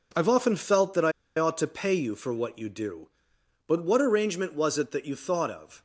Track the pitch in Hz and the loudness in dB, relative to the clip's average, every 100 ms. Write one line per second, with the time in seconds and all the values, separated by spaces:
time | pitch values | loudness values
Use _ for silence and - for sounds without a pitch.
0 | _ - 170 247 247 190 - 196 190 190 | _ 0 2 4 2 0 2 4 4 2
1 | 160 - _ 160 160 160 156 - 196 190 | 0 -2 _ 0 0 0 -4 -2 -2 0
2 | 123 104 131 117 117 113 110 101 107 82 | -2 -4 -4 -4 -4 -6 -12 -6 -6 -8
3 | 78 _ _ _ _ _ - 170 165 247 | -16 _ _ _ _ _ -2 -2 2 2
4 | 277 208 214 175 185 147 151 143 131 143 | 4 2 0 -4 -6 -2 0 0 -4 -4
5 | 147 139 - 175 139 85 78 - | -6 -8 -4 -2 -2 -6 -16 -20